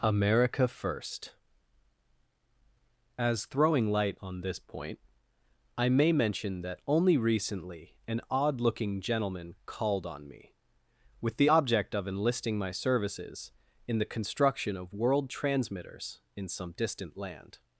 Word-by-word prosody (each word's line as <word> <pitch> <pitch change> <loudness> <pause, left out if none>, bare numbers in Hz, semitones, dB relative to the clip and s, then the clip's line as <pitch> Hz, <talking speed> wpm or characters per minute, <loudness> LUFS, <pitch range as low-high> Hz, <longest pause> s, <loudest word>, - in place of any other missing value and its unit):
America 110 +5 +4
First. - - -6 1.9
As 120 -3 +1
throwing 140 -6 +3
light 105 -1 +1
on 95 -1 -8
this 95 0 -4
point, - - -10 0.8
I 120 +1 +2
may 145 +6 +6
mention 105 - 0
that 90 0 -7
only 165 +3 +5
recently 100 -7 -2
an 115 +1 -2
odd 135 -1 +1
looking 110 -4 0
gentleman 95 -5 -3
called 100 -4 -2
on 75 -4 -10
me 70 - -20 0.7
with 115 -1 -2
the 145 +3 +6
object 120 - +4
of 100 -2 -1
enlisting 110 +3 -1
my 95 -2 -3
services 105 0 -2 0.4
in 115 -2 +1
the 105 - -2
construction 115 -1 +1
of 90 -1 -10
world 130 +6 +1
transmitters 130 -12 -3 0.2
in 100 -1 -6
some 90 -1 -6
distant 100 -7 -4
land. 95 -6 -10
110 Hz, 130 wpm, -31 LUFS, 95-125 Hz, 1.9 s, may